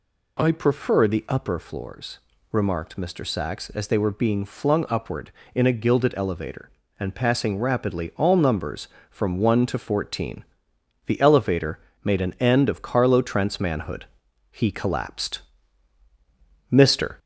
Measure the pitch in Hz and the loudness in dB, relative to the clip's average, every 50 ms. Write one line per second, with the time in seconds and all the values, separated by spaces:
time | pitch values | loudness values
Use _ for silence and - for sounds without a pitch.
0 | _ _ _ _ _ _ _ - 151 165 160 160 - 147 139 - - - 226 156 | _ _ _ _ _ _ _ 0 0 0 0 2 0 0 0 0 -2 2 4 4
1 | 113 101 107 110 - - - 131 - - 90 82 - - - 67 60 57 - - | 4 4 2 -2 -2 -2 -4 -2 -2 -2 -4 -4 -6 -8 -10 -10 -10 -10 -14 -14
2 | - - - - _ _ _ _ _ _ - 110 101 101 92 80 78 - - - | -16 -16 -16 -18 _ _ _ _ _ _ -2 0 0 0 0 -2 -4 -8 -8 -8
3 | 90 85 - - - - - - 78 80 92 - - - - 107 104 - 117 107 | -8 -8 -8 -10 -10 -8 -6 -4 -4 -4 -6 -8 -10 -8 -8 -8 -2 0 0 0
4 | 104 107 98 - 123 113 104 101 101 - - - - 143 151 165 160 - 120 110 | 0 -2 -2 0 0 0 0 -2 -4 -6 -10 -4 0 0 2 2 0 -2 -4 -4
5 | - - 82 73 - - _ - - - _ 123 123 127 127 110 107 120 123 127 | -4 -6 -10 -10 -10 -14 _ -20 -20 -6 _ 2 2 2 2 2 2 2 2 4
6 | 123 123 - 95 98 95 90 82 78 65 - - - _ _ _ _ _ _ _ | 2 0 -2 -2 -4 -4 -4 -6 -8 -10 -10 -12 -18 _ _ _ _ _ _ _
7 | 101 95 - - 127 117 120 - - 110 101 98 117 135 131 117 - 104 - 87 | -6 -6 -4 -2 0 0 0 0 -2 -4 -2 -2 -2 -2 -2 -2 -4 -4 -4 -4
8 | 85 85 _ - 139 175 190 185 151 135 117 95 82 71 52 - - _ _ - | -6 -6 _ 0 2 2 4 4 4 2 2 0 -2 -6 -8 -10 -14 _ _ -20
9 | - _ _ - 110 92 90 90 104 113 117 120 123 123 - 127 - - 107 104 | -20 _ _ -4 -2 -2 0 2 2 4 4 4 2 0 -2 -8 -4 -2 -2 -2
10 | - - - - 87 62 - - - _ _ _ _ _ _ _ _ _ _ _ | -2 -4 -6 -6 -6 -8 -8 -12 -16 _ _ _ _ _ _ _ _ _ _ _
11 | _ - 117 - 135 147 156 131 107 - 87 85 80 76 - - _ _ _ _ | _ -6 0 4 6 6 6 6 4 2 -2 -2 -2 -6 -6 -8 _ _ _ _
12 | _ 104 101 90 95 92 - _ 127 123 123 135 143 107 90 - - - - 120 | _ 0 0 0 0 -2 -2 _ 2 4 4 4 4 2 0 -4 -8 -2 2 2
13 | 123 127 127 123 127 - - 104 98 101 - - 98 87 80 80 - - 73 - | 4 6 4 4 2 0 -2 -2 0 -2 -2 -2 -4 -2 -2 -4 -6 -8 -10 -10
14 | - _ _ _ _ _ _ _ _ _ _ - 120 104 - - - 101 80 65 | -12 _ _ _ _ _ _ _ _ _ _ -2 -2 -2 -2 -2 -4 -2 -2 -2
15 | 50 50 - - - - - - - _ _ _ _ _ _ _ _ _ _ _ | -6 -8 -10 -10 -10 -10 -10 -12 -14 _ _ _ _ _ _ _ _ _ _ _
16 | _ _ _ _ _ _ _ _ - _ _ _ _ _ 127 131 139 127 - - | _ _ _ _ _ _ _ _ -20 _ _ _ _ _ 6 6 6 6 6 -2
17 | - - - - _ | -4 -8 -8 -16 _